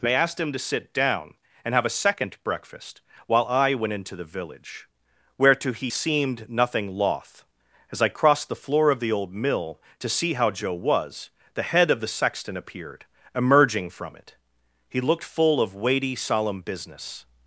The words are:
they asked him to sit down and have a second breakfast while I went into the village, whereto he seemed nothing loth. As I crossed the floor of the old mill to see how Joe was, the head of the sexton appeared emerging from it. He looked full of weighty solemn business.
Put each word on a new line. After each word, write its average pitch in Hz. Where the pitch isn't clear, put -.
they 120
asked 156
him 156
to 131
sit -
down 107
and 117
have 123
a 117
second -
breakfast -
while 117
I 135
went 110
into 101
the 87
village, 82
whereto 135
he 123
seemed 131
nothing 113
loth. 95
As 113
I 113
crossed -
the 120
floor 151
of 127
the 117
old 98
mill 104
to 117
see 165
how 120
Joe 95
was, 90
the 117
head 170
of 123
the 107
sexton -
appeared 82
emerging 123
from 82
it. -
He 131
looked 156
full 156
of 98
weighty 131
solemn 107
business. 85